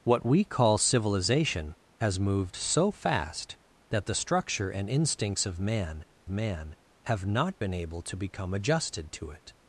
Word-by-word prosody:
What 120 0 +3
we 150 - +6
call 115 - +4
civilization 105 - +3 0.2
has 100 -4 0
moved 100 -1 0
so 170 +7 +3
fast 205 - -2 0.4
that - - -1
the - - -2
structure 170 - 0
and 100 +1 -5
instincts 130 -9 +1
of 95 -4 -6
man 95 -6 -3 0.2
man 95 -7 -5 0.3
have 105 -5 -2
not 155 - 0
been 100 -4 -3
able 85 -1 -7
to - - -7
become 95 -1 -7
adjusted 100 - -1
to - - -9
it. - - -19
100 Hz, 155 wpm, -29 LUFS, 95-120 Hz, 0.4 s, we